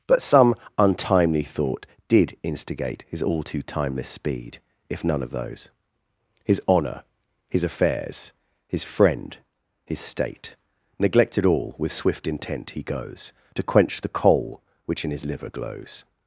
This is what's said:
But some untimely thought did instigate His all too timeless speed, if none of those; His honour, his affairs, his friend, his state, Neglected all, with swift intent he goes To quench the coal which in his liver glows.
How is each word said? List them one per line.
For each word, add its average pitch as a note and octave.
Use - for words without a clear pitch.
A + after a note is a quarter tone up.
But -
some B2
untimely F2+
thought C#2+
did G#2
instigate C#2+
His D#2+
all D#2
too D2
timeless C2+
speed, A#1+
if -
none D2+
of B1
those; A#1
His G2
honour, D2+
his F2
affairs, -
his E2+
friend, C2+
his D#2
state, -
Neglected G2+
all, C2+
with D#2
swift -
intent C#2+
he D2
goes A1+
To -
quench -
the -
coal B1
which -
in D2+
his C#2+
liver C2+
glows. A1